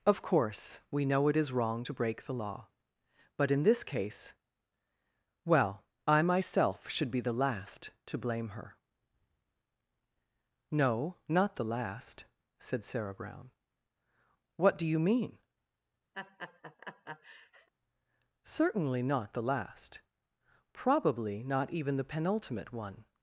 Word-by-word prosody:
"Of 205 Hz, 0 st, +5 dB
course 120 Hz, -, 0 dB
we 145 Hz, 0 st, 0 dB
know 140 Hz, +1 st, +4 dB
it 150 Hz, +1 st, +4 dB
is 155 Hz, -3 st, +2 dB
wrong 120 Hz, -1 st, -1 dB
to 125 Hz, -, -6 dB
break 115 Hz, -4 st, -3 dB
the 130 Hz, -, -6 dB
law, 105 Hz, -5 st, -7 dB, 0.7 s
but 140 Hz, -1 st, +2 dB
in 140 Hz, +1 st, +3 dB
this 230 Hz, +2 st, +6 dB
case 105 Hz, -6 st, -6 dB, 1.1 s
well, -, -, +3 dB, 0.2 s
I 150 Hz, 0 st, +7 dB
myself 180 Hz, +2 st, +2 dB
should 155 Hz, -6 st, -1 dB
be 125 Hz, -, 0 dB
the 120 Hz, 0 st, -1 dB
last 115 Hz, -6 st, -2 dB, 0.2 s
to -, -, -5 dB
blame 115 Hz, -2 st, -3 dB
her." 105 Hz, 0 st, -13 dB, 1.9 s
"No, 145 Hz, +3 st, +1 dB
not 190 Hz, +5 st, +3 dB
the -, -, -2 dB
last," 115 Hz, +1 st, -6 dB, 0.3 s
said 125 Hz, -5 st, -4 dB
Sarah 105 Hz, -5 st, -5 dB
Brown. 115 Hz, +4 st, -12 dB, 1.1 s
"What 195 Hz, +3 st, +5 dB
do 165 Hz, -, -2 dB
you 160 Hz, 0 st, +2 dB
mean?" 215 Hz, +9 st, +1 dB, 3.0 s
"Certainly 165 Hz, -, 0 dB
not 130 Hz, -5 st, -1 dB
the 120 Hz, -, -2 dB
last. 135 Hz, +4 st, -4 dB, 0.7 s
Probably 120 Hz, -, +1 dB
not 135 Hz, +1 st, -1 dB
even 140 Hz, -5 st, -2 dB
the 135 Hz, -, -1 dB
penultimate 155 Hz, -, -3 dB
one. 110 Hz, -1 st, -9 dB
135 Hz, 120 wpm, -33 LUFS, 115-160 Hz, 3.0 s, I